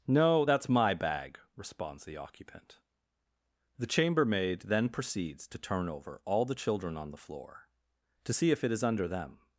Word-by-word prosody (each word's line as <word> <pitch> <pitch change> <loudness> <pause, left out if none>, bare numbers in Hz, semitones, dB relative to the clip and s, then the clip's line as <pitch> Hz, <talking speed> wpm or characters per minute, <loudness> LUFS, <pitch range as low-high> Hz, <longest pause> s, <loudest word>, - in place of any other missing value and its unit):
"No, 155 +3 +6
that's 140 -1 +2
my 120 -5 +5
bag," 85 - -4 0.2
responds - - -10
the - - -12
occupant. - - -17 1.0
The 120 - -5
chambermaid 110 - +2
then 110 +4 +1
proceeds 105 - -5
to - - -12
turn 90 -2 -3
over 75 -4 -11
all 105 +5 +2
the 135 +1 -4
children 95 -10 -3
on 75 -1 -10
the 75 - -15
floor, - - -15 0.5
to - - -3
see 165 -1 +3
if 150 - +1
it 125 - +1
is 115 +1 -1
under 110 -7 0
them. 85 -6 -8
110 Hz, 170 wpm, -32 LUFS, 90-135 Hz, 1.0 s, No